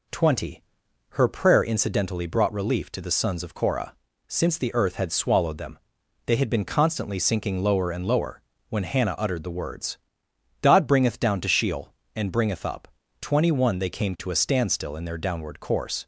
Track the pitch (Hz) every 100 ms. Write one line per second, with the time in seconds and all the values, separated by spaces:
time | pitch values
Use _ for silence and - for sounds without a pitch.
0 | _ - 165 123 78 - _ _ _ _
1 | _ - 123 - 185 127 92 110 113 104
2 | 95 90 85 113 104 104 101 120 - -
3 | 90 - 107 87 80 - 110 67 50 _
4 | _ _ _ - 170 156 123 120 98 -
5 | 90 - - 104 82 78 78 - _ _
6 | _ _ - 120 123 110 98 - 160 -
7 | 104 98 - 110 101 95 101 98 90 87
8 | 92 120 65 - _ _ _ 107 90 131
9 | 104 82 104 85 85 85 76 - - -
10 | _ _ _ _ _ _ 139 175 139 139
11 | 123 - 113 98 92 - 107 73 - _
12 | _ - 101 113 110 95 87 - - _
13 | _ _ - 147 170 139 127 92 92 -
14 | 101 87 92 87 - 131 107 - 73 76
15 | 85 82 92 85 78 73 - 104 62 -